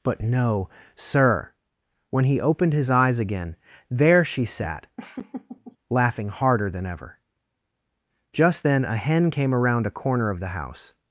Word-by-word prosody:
But - - -3
no, 115 -4 -1 0.3
Sir! 130 - +2 0.6
When 130 0 +1
he 135 -2 +1
opened 160 +4 +1
his 145 -3 0
eyes 125 -1 +3
again, 95 -6 -5 0.3
there 160 +7 +5
she 130 -4 -2
sat, 110 - -5 1.0
laughing 120 -4 0
harder 110 -2 0
than 95 0 -8
ever. 90 -2 -12 1.1
Just 170 +1 +3
then 140 -3 +2
a 115 -2 -4
hen 160 +8 +1
came 140 -3 -1
around 120 -2 +1
a - - -2
corner 125 -4 -2
of 95 -4 -6
the 95 - -7
house. 75 -9 -11
125 Hz, 145 wpm, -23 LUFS, 105-140 Hz, 1.1 s, there